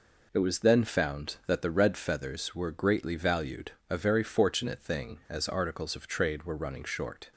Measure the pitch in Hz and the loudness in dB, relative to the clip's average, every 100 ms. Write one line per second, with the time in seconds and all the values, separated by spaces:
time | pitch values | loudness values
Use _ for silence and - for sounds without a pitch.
0 | _ _ _ 104 92 87 110 117 110 - | _ _ _ 0 0 4 6 6 4 0
1 | 76 71 73 - - 90 87 82 101 90 | 0 -2 -8 -8 -2 0 2 4 4 2
2 | - 76 67 71 - 82 87 82 98 104 | -4 -4 -4 -8 -8 -6 -6 0 2 2
3 | 76 85 87 85 76 - - - _ 90 | 0 0 0 0 -2 -8 -12 -16 _ 0
4 | 104 110 107 - 95 - 123 - - 78 | 2 2 2 4 4 4 -4 -8 -4 -4
5 | 60 - - 76 - 92 85 - 78 - | -4 -14 -10 -6 -2 -2 -2 -4 -6 -8
6 | - - 85 76 85 76 73 64 - - | -8 -2 0 0 -6 -6 -6 -6 -8 -6
7 | 69 - - | -6 -8 -18